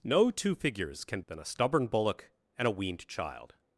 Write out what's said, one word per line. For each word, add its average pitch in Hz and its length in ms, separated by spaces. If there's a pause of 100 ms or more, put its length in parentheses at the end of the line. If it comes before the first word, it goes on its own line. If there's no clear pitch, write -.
No 190 280
two 196 240
figures 95 500
can 98 200
than 80 140
a 78 40
stubborn 127 440
bullock 107 420 (260)
and 123 120
a 110 40
weaned 92 360
child. 64 480 (220)